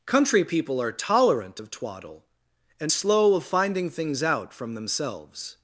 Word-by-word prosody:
Country 265 -7 +4
people 155 -6 -3
are 115 -2 -3
tolerant 115 - +1
of 110 - -16
twaddle, - - -12 0.6
and 155 0 +2
slow 210 +4 +4
of 175 - -2
finding 185 -1 -1
things 155 -2 -5
out 160 0 -1
from 115 -3 -10
themselves. 75 -9 -5
160 Hz, 150 wpm, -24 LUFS, -, 0.6 s, Country